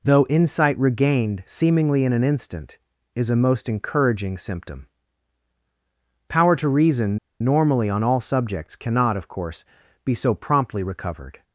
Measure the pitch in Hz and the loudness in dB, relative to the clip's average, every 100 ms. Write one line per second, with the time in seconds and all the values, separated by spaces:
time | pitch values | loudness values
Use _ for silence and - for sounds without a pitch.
0 | 139 143 139 156 170 - 151 127 131 117 | 4 4 4 2 2 2 0 2 0 2
1 | 139 139 107 101 - - 165 165 156 143 | 2 2 0 -4 -8 -2 2 2 2 2
2 | 127 120 131 143 - 85 71 - _ _ | 2 2 2 0 -4 -12 -12 -20 _ _
3 | _ - 117 120 127 127 - 107 - 151 | _ -4 0 2 2 0 -2 -6 -4 0
4 | 135 104 95 92 - 87 - 67 67 _ | 0 0 -4 -6 -8 -8 -10 -16 -16 _
5 | _ _ _ _ _ _ _ _ _ _ | _ _ _ _ _ _ _ _ _ _
6 | _ _ _ 165 170 165 147 139 160 127 | _ _ _ 2 2 2 2 2 2 2
7 | 104 104 _ _ 120 147 151 131 104 101 | -2 -2 _ _ 0 2 2 2 0 0
8 | 113 127 - 131 117 92 - - 120 120 | 0 -2 -2 -4 -2 -6 -8 -10 -4 0
9 | 120 98 - - 85 - - _ _ _ | 0 -2 -8 -8 -8 -10 -18 _ _ _
10 | - 120 131 104 - 143 131 104 92 90 | -4 -2 -2 -2 0 0 0 -6 -6 -6
11 | 92 82 65 - _ | -8 -10 -16 -20 _